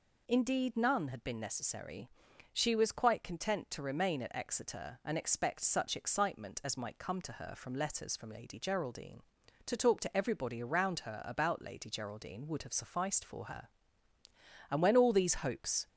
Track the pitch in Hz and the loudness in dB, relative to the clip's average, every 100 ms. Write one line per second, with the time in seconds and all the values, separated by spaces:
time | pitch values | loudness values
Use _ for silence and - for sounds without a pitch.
0 | _ _ - 247 240 262 254 226 240 269 | _ _ 2 2 4 2 2 2 4 4
1 | 143 123 - 113 107 - - 104 90 87 | 0 -4 -6 -4 -4 -4 -4 -6 -8 -10
2 | - - - - - - 233 220 220 - | -12 -18 -20 -20 -6 0 2 6 4 6
3 | 240 220 - 175 - 202 - - 139 143 | 4 4 -2 -4 0 0 -2 -6 -2 0
4 | 190 147 117 127 - - - 98 76 - | 2 0 -2 -4 -4 -6 -6 -8 -10 -8
5 | - 156 - - 165 - - 180 - - | -4 -2 0 2 0 0 0 0 0 -4
6 | - - 202 - 104 - 139 127 120 - | -2 2 2 0 -8 -6 -4 -4 -4 -6
7 | - 185 - 117 85 92 131 131 151 - | -4 -4 -4 -8 -10 -8 -6 -2 -2 -4
8 | - - 110 110 117 113 185 190 135 113 | -6 -6 -8 -12 -12 -6 -2 0 -2 -6
9 | 90 95 - _ - _ - 233 247 - | -12 -16 -20 _ -20 _ -6 4 4 4
10 | - 196 202 202 123 117 120 165 190 170 | 2 0 0 -2 -2 -4 0 2 2 0
11 | 120 107 - 120 160 151 - 98 110 - | -6 -8 -6 0 2 0 -6 -10 -8 -6
12 | 104 104 - 95 151 151 - - - 175 | -6 -8 -10 -10 -6 -6 -4 -6 -4 -4
13 | 190 - - - - - - _ _ _ | -2 -2 -4 -10 -8 -10 -14 _ _ _
14 | _ _ - _ - - - 143 180 247 | _ _ -20 _ -20 -20 -4 4 6 8
15 | 247 196 180 - 160 - - - - | 8 6 4 0 0 -2 -4 -4 -4